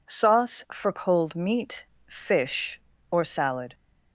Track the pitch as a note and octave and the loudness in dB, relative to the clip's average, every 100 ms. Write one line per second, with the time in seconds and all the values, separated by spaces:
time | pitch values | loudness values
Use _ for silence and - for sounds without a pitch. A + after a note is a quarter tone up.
0 | - - G#3+ A3+ B3 - - - G3+ - | -2 2 4 4 4 0 -2 -4 -4 -2
1 | G3 F3 D#3+ E3+ F3+ A#3+ - - - _ | 2 2 2 -2 -2 -2 -4 -12 -16 _
2 | _ - - F3+ C3 - - - _ _ | _ -16 0 0 0 -4 -6 -10 _ _
3 | _ F3 E3 - C#3 B2+ B2 - _ _ | _ -2 0 0 -2 -2 -10 -16 _ _
4 | _ | _